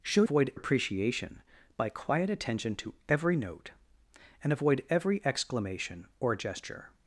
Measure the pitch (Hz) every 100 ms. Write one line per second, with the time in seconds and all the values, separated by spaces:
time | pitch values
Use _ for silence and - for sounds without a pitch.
0 | - 202 220 147 131 - - 131 - 95
1 | 107 - 90 - _ - _ - 113 -
2 | - 151 190 208 - 110 113 101 107 -
3 | - 147 165 170 98 80 - - _ _
4 | _ - - _ 143 147 147 139 - 170
5 | 196 202 139 131 - 123 98 92 - 87
6 | - _ 123 107 104 92 - - - _